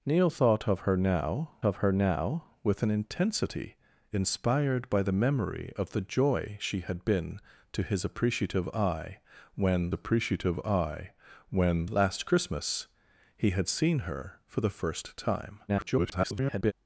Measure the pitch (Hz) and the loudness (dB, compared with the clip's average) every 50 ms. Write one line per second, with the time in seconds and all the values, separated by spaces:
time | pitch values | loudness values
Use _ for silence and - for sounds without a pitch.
0 | _ 139 151 175 185 165 - - 135 117 107 110 - 110 98 87 - 101 95 92 | _ 2 2 4 4 2 4 4 6 6 6 4 4 0 0 2 2 2 2 4
1 | 95 95 92 80 - 76 90 127 165 - - _ - 104 92 - - 101 95 95 | 4 4 2 2 2 0 -2 -2 -4 -8 -8 _ 0 0 0 2 2 2 4 4
2 | 98 95 85 78 80 95 143 170 - _ _ _ - 107 98 - - 107 107 107 | 4 4 2 2 0 -2 -2 -4 -8 _ _ _ -2 -2 0 2 0 0 0 0
3 | 107 _ - - - 220 - - - - - 78 57 - - _ _ _ _ _ | -2 _ -2 -2 -2 0 0 -2 -4 -4 -4 -8 -8 -10 -14 _ _ _ _ _
4 | _ _ - 98 95 - - - - 120 123 147 147 139 131 123 120 - 104 98 | _ _ -2 0 0 0 -2 -2 0 0 2 2 2 0 0 -2 -2 0 0 2
5 | 98 98 95 98 113 135 147 127 98 85 82 82 85 87 - - 95 - - 107 | 2 4 2 2 2 2 2 0 -2 -2 -4 -6 -10 -8 -4 -4 -4 -2 -2 -4
6 | 95 - - 127 135 143 123 82 - - 104 104 - - - 95 87 - 92 87 | -4 -2 0 2 2 2 2 0 -2 -6 -8 -8 -6 -4 -4 -4 -4 -4 -6 -2
7 | - 110 104 90 82 82 87 95 - - - - _ _ - - 92 - 107 92 | 0 0 0 2 0 -4 -10 -12 -16 -20 -20 -20 _ _ -4 -4 -2 -2 -2 -2
8 | - - - - 117 123 - - 104 87 - 95 87 - - 110 104 92 82 78 | -2 -6 -2 0 0 0 0 0 -4 -2 -2 -2 -2 -2 -2 0 0 0 0 -4
9 | 80 82 - - _ _ - - - _ _ - 98 92 92 90 87 85 90 - | -8 -10 -14 -16 _ _ -20 -20 -20 _ _ 0 2 2 4 2 2 0 -2 -4
10 | - - 113 117 - - 101 - - 92 85 - - 107 101 92 82 78 76 78 | 0 0 0 0 2 0 -2 0 0 0 0 0 -2 0 0 2 0 0 -4 -8
11 | 80 - _ _ - - - - _ _ - 92 90 87 85 85 82 87 110 101 | -12 -14 _ _ -20 -20 -20 -20 _ _ 0 2 4 4 4 2 0 0 2 2
12 | 98 92 - - - - 175 175 - - - 73 - - - - - _ _ _ | 2 2 0 -6 -2 0 0 0 2 -2 -6 -6 -4 -6 -6 -6 -8 _ _ _
13 | _ _ _ _ _ _ _ _ - 104 87 98 87 - - - 151 170 170 135 | _ _ _ _ _ _ _ _ 0 0 2 0 -2 -2 -2 0 0 0 0 0
14 | 85 90 71 69 67 90 - _ _ _ - - 110 101 - - - 82 78 - | -2 -4 -6 -8 -8 -12 -16 _ _ _ -6 -2 -2 -2 -2 -2 -4 -4 -4 -4
15 | - - - - - 120 98 - - - 98 - - - 101 98 - - - 139 | -10 -12 -16 -6 -4 -2 -2 -2 -6 -12 -16 -18 -4 -2 -2 -2 0 0 0 0
16 | 175 - - 90 - - - 101 131 139 - 98 92 107 - _ _ | 0 0 0 -2 -2 -2 -2 -4 -4 -2 -2 0 0 -2 -2 _ _